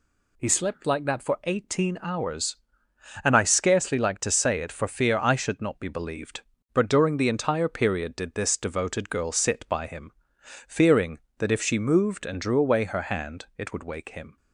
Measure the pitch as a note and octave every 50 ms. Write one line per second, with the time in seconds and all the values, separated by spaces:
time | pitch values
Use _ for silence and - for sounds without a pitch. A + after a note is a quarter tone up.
0 | _ _ _ _ _ _ _ _ - A2+ - - - G3 G#3 _ - D3+ C#3 D3
1 | D3 C#3+ C3+ C3 - - C#3+ - - E3+ F#3 G#3 - _ - - F#3 F#3 F3+ -
2 | - F3 F3+ F3 A#2 F2 D#2 D#2+ - - - _ _ _ _ _ _ _ _ _
3 | - - - - - C#3+ B2 A2+ G2+ - - - - F3+ F#3 F3+ - - C#3 B2
4 | A2+ G2+ G2 - - G#2+ - - - C3+ G#2 E2 E2 E2+ - - A2 G2+ - -
5 | C3 A#2 A2+ A2 - A#2+ C3 C3 - - G2 - A2 G2+ - _ - F2+ D#2 E2+
6 | E2+ D#2+ D#2+ D#2+ D2+ - - - _ _ _ _ _ _ _ B2+ A#2 G#2 C#3 C#3
7 | D#3 D#3 D3+ C#3 C3+ B2 A2+ A#2 - - D3+ D#3+ E3+ E3 - - B2 G#2+ F#2+ F2
8 | E2+ E2 - - F#2 E2+ _ G#2 G2+ - - - - F#2+ E2 F#2 F#2 F2+ - -
9 | F#2 - - F2 E2+ E2 - - - - A#2 - - _ E2+ D#2+ D#2+ D#2 E2 D#2+
10 | D2 D#2 _ _ _ _ _ _ _ - - - - _ - - D#3+ E3 D3+ A2+
11 | F2+ E2 D#2+ - _ _ _ _ G#2+ G#2 A2+ G#2+ - - A#2+ G#2+ G#2+ C3 D#3 F3+
12 | G3+ G#3 G3 - - - F#2+ F#2+ F#2 G#2 A#2+ C#3+ D3 C3 A#2+ A2+ A2 F#2+ - F#2
13 | E2 - G#2+ D#2+ D2 D2 D#2+ F2 - _ _ - G#2 - - E2+ E2 E2 D#2 D#2+
14 | _ - - E2 D#2+ D2 _ _ _ _